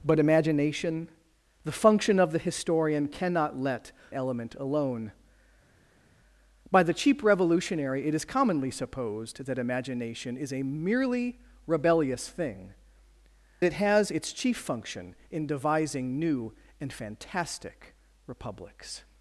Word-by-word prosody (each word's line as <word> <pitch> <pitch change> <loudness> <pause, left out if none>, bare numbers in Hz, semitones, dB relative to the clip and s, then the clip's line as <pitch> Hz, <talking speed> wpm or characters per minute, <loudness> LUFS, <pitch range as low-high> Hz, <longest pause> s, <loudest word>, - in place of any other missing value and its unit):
But 155 +1 +4
imagination, 160 +1 +3 0.5
the 155 - -5
function 215 +1 +5
of 180 -2 +5
the 165 - 0
historian, 160 -4 0
cannot 165 -1 -1
let 130 -3 -4 0.2
element 130 -4 -5
alone. 135 -6 -2 1.6
By 190 -1 +8
the 175 0 +1
cheap 280 - +3
revolutionary 170 -8 +2
it 155 - +1
is 155 - -1
commonly 180 - +1
supposed 120 -1 -7
that 130 -1 -4
imagination 125 -1 -5
is 140 0 -7
a 135 +1 -4
merely 245 - -1 0.3
rebellious 160 -5 +2
thing, 100 - -7 0.9
it 175 - +4
has 205 0 +4
its 155 0 -3
chief 240 +8 -1
function 90 -5 -8
in 155 -3 -5
devising 150 -2 -1
new 130 -9 -2 0.3
and 140 -3 -8
fantastic 110 -3 -8 0.3
republics. - - -13
150 Hz, 115 wpm, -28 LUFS, 130-170 Hz, 1.6 s, By